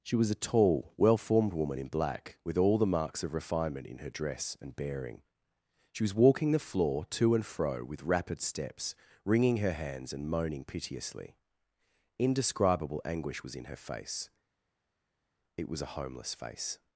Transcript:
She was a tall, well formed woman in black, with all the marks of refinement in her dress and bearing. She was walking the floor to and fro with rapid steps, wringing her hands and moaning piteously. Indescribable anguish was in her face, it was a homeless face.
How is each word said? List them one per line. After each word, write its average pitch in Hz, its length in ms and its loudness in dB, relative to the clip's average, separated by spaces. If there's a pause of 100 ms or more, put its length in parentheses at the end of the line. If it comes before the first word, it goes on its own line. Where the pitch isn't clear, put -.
She - 120 0
was 113 160 4
a 107 100 -2
tall, 95 560 4
well 110 200 8
formed 110 360 2
woman 73 260 -2
in 67 100 -6
black, 76 560 -4
with 82 120 -2
all 101 220 6
the 107 80 4
marks 82 360 0
of 78 120 -6
refinement 78 520 -2
in 64 120 -12
her 69 120 -10
dress 71 500 -6
and 67 160 -14
bearing. 69 460 -6 (720)
She - 120 -2
was 98 100 0
walking 135 380 6
the 151 140 0
floor 78 400 0
to 117 280 2
and 110 100 0
fro 67 400 -4
with 71 200 -10
rapid 87 360 0
steps, - 540 -8 (320)
wringing 117 320 4
her 98 160 0
hands 69 400 -8
and 71 160 -6
moaning 80 340 -2
piteously. - 720 -10 (840)
Indescribable 92 840 2
anguish 78 400 -4
was 65 120 -12
in 62 100 -10
her 67 120 -10
face, - 540 -10 (1300)
it 85 120 -6
was 76 120 -6
a - 140 -8
homeless 65 380 -8
face. - 460 -10 (160)